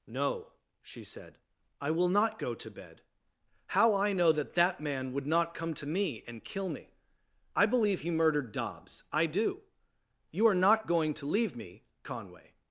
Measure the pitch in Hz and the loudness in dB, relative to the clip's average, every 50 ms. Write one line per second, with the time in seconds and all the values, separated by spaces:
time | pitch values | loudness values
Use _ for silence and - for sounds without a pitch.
0 | _ - 113 131 143 139 117 92 85 - _ _ _ _ _ _ _ - - 123 | _ -8 -4 -2 0 0 0 -2 -6 -12 _ _ _ _ _ _ _ -14 -12 -10
1 | 107 - - 110 90 85 - _ _ _ _ _ _ _ _ _ 143 147 160 165 | -10 -10 -10 -10 -12 -14 -18 _ _ _ _ _ _ _ _ _ -4 -2 0 2
2 | 180 180 185 208 214 220 - - 143 127 117 117 - 110 98 98 92 82 82 - | 2 4 4 2 2 0 -2 -4 -4 -4 -4 -4 -6 -10 -8 -10 -14 -14 -16 -20
3 | _ _ _ _ _ _ _ _ _ _ _ _ _ - - 190 220 233 208 190 | _ _ _ _ _ _ _ _ _ _ _ _ _ -2 2 4 4 4 4 2
4 | 202 208 196 185 175 165 156 151 135 - - 175 175 185 180 - 151 147 139 131 | 2 0 2 4 4 4 4 4 0 -2 2 2 2 2 0 -4 -4 -4 -2 -2
5 | 131 131 127 143 135 143 160 170 165 160 - - 165 170 160 - 147 143 160 190 | -4 -2 -2 -2 0 2 2 2 2 0 -4 -4 -4 -4 -2 -4 -4 -2 -2 -2
6 | 202 170 120 107 - - 120 113 - - - 196 196 185 151 104 - - _ _ | -2 -2 -4 -8 -10 -10 -12 -10 -12 -8 -6 -4 -4 -4 -4 -6 -8 -14 _ _
7 | _ _ _ _ _ _ _ _ _ _ _ - 190 214 240 247 220 208 196 - | _ _ _ _ _ _ _ _ _ _ _ 2 2 4 4 2 2 2 0 0
8 | 147 170 170 160 160 160 147 147 131 113 98 135 120 104 87 82 90 - - - | 0 -2 2 4 4 4 2 2 -2 -2 -4 -4 -4 -4 -6 -10 -10 -8 -10 -10
9 | - _ - 151 165 160 139 185 226 196 - - - _ _ _ _ _ _ _ | -8 _ -2 0 0 0 0 0 0 0 -2 -4 -12 _ _ _ _ _ _ _
10 | _ _ _ _ _ _ - 170 220 220 190 180 185 196 220 220 - - 170 165 | _ _ _ _ _ _ -2 2 2 4 4 4 6 4 4 4 2 2 2 2
11 | 156 156 147 - 143 143 170 226 233 185 123 120 104 87 90 - _ _ _ _ | 2 0 -2 -2 -2 0 0 2 0 0 -2 -8 -10 -10 -12 -18 _ _ _ _
12 | _ - 135 117 104 92 87 82 73 - _ _ _ _ | _ -8 -8 -8 -8 -10 -14 -18 -20 -20 _ _ _ _